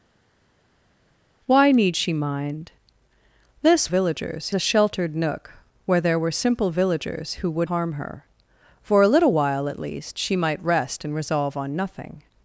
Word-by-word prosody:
Why 275 +1 +6
need 195 -9 +3
she 175 - 0
mind? 145 +1 -5 0.9
This 325 0 +5
villagers 165 -3 -2
a - - +2
sheltered 190 -6 +1
nook 160 -3 -4 0.3
where 180 -2 +2
there 165 -1 +1
were 165 0 -1
simple 235 0 0
villagers 165 -3 -2
who 180 -3 -4
would 170 +2 -2
harm 170 -1 -3
her. 145 -1 -10 0.6
For 205 -2 +4
a 200 - +7
little 300 +2 +5
while, 140 -4 0
at 140 - -9
least, 75 -2 -9
she 195 - -1
might 160 -4 -1
rest 165 -4 -1
and 150 0 -5
resolve 145 -2 -2
on 140 +2 -5
nothing. 185 -5 -8
165 Hz, 150 wpm, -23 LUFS, 150-190 Hz, 0.9 s, a